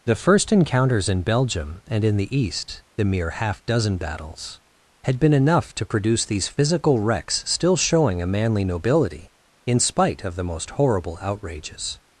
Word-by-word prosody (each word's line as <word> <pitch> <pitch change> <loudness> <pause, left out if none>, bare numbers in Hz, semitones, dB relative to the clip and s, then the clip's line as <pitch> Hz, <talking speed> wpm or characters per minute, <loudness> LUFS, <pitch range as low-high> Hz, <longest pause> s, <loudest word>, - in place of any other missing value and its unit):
The 115 -2 +2
first 190 - +4
encounters 130 - +3
in 95 -3 0
Belgium 100 - -2
and 110 -2 -2
in 105 -2 +2
the 100 +6 -3
East, 115 - -3 0.2
the 110 - 0
mere 95 -4 -1
half 105 +1 -5
dozen 115 -5 0
battles, 80 -1 -10 0.4
had 130 -1 -1
been 155 +2 +5
enough 150 +3 +3
to 110 - -4
produce 110 +1 0
these 100 -4 -2
physical 145 -2 +2
wrecks 115 +2 -1
still 180 +2 +2
showing 150 - +3
a 85 - -4
manly 105 +2 0
nobility 90 -3 -1 0.4
in 125 0 +3
spite 180 +2 +2
of 95 -4 -7
the 95 - -5
most 85 -2 -7
horrible 95 -11 -1
outrages. 100 -6 -7
110 Hz, 165 wpm, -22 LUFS, 95-130 Hz, 0.4 s, been